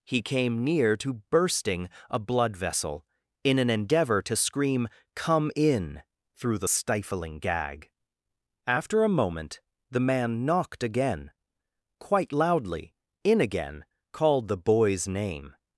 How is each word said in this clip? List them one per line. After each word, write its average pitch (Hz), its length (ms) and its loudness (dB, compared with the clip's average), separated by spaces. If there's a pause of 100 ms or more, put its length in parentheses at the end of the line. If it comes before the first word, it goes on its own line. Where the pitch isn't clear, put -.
He 127 180 -2
came 120 420 -2
near 131 340 4
to 127 320 -6
bursting 104 600 0 (200)
a 120 100 -4
blood 117 360 0
vessel 85 500 -4 (380)
in 135 160 4
an 123 100 2
endeavor 113 540 2
to - 120 -4
scream 135 520 0 (280)
"come 151 400 0
in" 101 480 0 (320)
through 117 220 -2
the 95 120 -2
stifling 90 720 -2
gag. 76 520 -4 (760)
After 160 360 0
a 220 60 4
moment 87 520 -2 (300)
the 123 100 0
man 123 440 0
knocked 165 380 -2
again, 110 480 -2 (680)
quite 190 340 0
loudly 143 600 0 (300)
in 214 160 6
again 78 440 -2 (280)
called 139 360 2
the 104 80 0
boy's 101 520 2
name. 90 460 -6 (220)